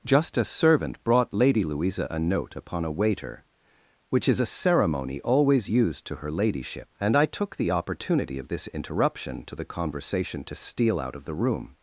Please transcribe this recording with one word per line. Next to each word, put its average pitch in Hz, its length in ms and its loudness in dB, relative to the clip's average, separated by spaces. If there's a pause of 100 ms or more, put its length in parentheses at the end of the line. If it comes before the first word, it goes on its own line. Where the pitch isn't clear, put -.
Just 147 340 2
a 120 60 2
servant 101 600 2
brought 120 300 2
Lady 110 300 4
Louisa 82 460 0
a 80 80 -4
note 82 380 0
upon 85 280 -4
a 80 80 -2
waiter, 78 540 -2 (640)
which 123 180 2
is 117 120 4
a 123 80 2
ceremony 76 760 0
always 135 480 2
used 98 400 0
to 71 100 -6
her 76 140 -6
Ladyship; 76 580 -2 (120)
and 107 160 2
I 151 80 6
took - 320 -6
the 87 160 0
opportunity 90 640 -2
of 65 80 -8
this - 220 -4
interruption 78 760 -4
to - 120 -12
the 80 80 -6
conversation 82 800 -4
to - 100 -10
steal 107 460 -2
out 65 160 -8
of 71 80 -14
the 78 100 -6
room. 78 480 -2